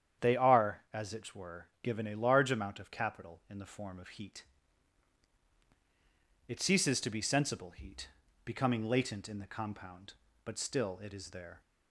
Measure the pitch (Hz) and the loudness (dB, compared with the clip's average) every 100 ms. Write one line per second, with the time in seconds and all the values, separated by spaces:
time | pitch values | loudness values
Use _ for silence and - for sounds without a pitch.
0 | _ _ 120 123 131 123 104 - _ 110 | _ _ 2 6 8 8 6 -4 _ -8
1 | 104 110 - 104 87 85 - _ 123 110 | -8 -10 -12 -12 -12 -12 -16 _ -2 -2
2 | 107 104 117 135 135 120 101 101 98 - | -4 2 8 8 8 2 -2 -6 -14 -4
3 | 110 - 87 82 _ 101 95 - 101 90 | -4 -4 -16 -18 _ -12 -12 -10 -10 -10
4 | 90 - 101 - - _ _ _ _ _ | -14 -12 -12 -14 -20 _ _ _ _ _
5 | _ _ _ _ _ _ _ _ _ _ | _ _ _ _ _ _ _ _ _ _
6 | _ _ _ _ - 117 - 190 151 127 | _ _ _ _ -12 -4 2 4 4 2
7 | 117 107 - 139 147 113 87 - - - | 0 -4 2 2 2 -4 -8 -14 -16 -14
8 | - _ _ _ - 104 131 120 110 127 | -16 _ _ _ -10 0 2 2 2 2
9 | 123 104 95 104 98 - 107 101 92 90 | 0 -6 -8 -10 -8 -6 -6 -8 -12 -16
10 | 95 - _ _ - 110 - 139 104 92 | -20 -20 _ _ -12 -8 -4 -2 -2 -4
11 | 104 98 92 92 87 87 _ _ _ | -10 -12 -12 -12 -14 -18 _ _ _